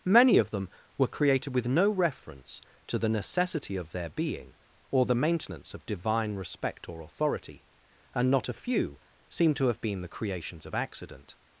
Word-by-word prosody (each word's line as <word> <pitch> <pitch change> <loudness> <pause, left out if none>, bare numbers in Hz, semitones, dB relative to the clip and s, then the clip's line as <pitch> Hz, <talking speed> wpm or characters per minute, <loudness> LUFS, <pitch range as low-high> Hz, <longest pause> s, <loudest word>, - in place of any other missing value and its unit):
Many 235 +7 +8
of 105 - +2
them 100 -3 -4 0.3
were 135 - +4
created 135 -1 +2
with 125 -2 +1
no 180 +11 +4
reference 80 - -3 0.3
to - - 0
the 110 - 0
necessity 150 - 0
of 90 -4 -6
their 85 -2 -4
being - - -4 0.4
or 130 -2 +4
the 125 - +2
maintenance 125 - -1
of - - -12
divine 110 +2 -1
respect 95 -3 -5
or 80 -1 -9
authority, 75 - -3 0.5
and 125 +1 +2
not 135 -1 +3
a - - -2
few 230 - -2 0.3
seem 165 -3 +4
to 135 -2 +2
have 120 - 0
been 100 -4 -3
the 90 - -7
creations 90 -5 -6
of - - -7
accident. - - -6
115 Hz, 175 wpm, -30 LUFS, 90-145 Hz, 0.5 s, Many